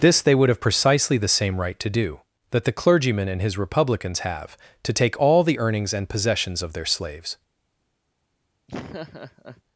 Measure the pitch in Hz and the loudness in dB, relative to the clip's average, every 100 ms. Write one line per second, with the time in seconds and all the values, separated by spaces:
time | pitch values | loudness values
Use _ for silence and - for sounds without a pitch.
0 | 160 170 - 135 131 117 113 - 135 139 | 6 6 4 6 4 4 0 2 4 4
1 | - 127 101 - 101 92 90 90 110 113 | 2 0 2 0 0 -2 -4 -6 -4 -2
2 | 98 71 _ _ _ 120 - - - 175 | -4 -6 _ _ _ -2 -2 0 2 4
3 | 127 104 98 92 104 95 95 151 147 107 | 2 -2 -2 -2 -2 -2 -2 0 0 -2
4 | 92 87 92 78 - - - _ - 113 | -4 -6 -6 -8 -12 -20 -20 _ -6 0
5 | 120 - 143 170 170 123 113 107 98 101 | 0 2 4 4 2 0 -2 -2 -2 -4
6 | 98 110 110 98 - 85 85 80 80 - | -4 -4 -2 -2 -4 -6 -8 -8 -6 -4
7 | 85 76 - - _ _ _ _ _ _ | -6 -10 -14 -14 _ _ _ _ _ _
8 | _ _ _ _ _ _ _ 139 - 160 | _ _ _ _ _ _ _ -14 -12 -14
9 | 160 - 131 _ - 123 _ | -14 -16 -20 _ -20 -20 _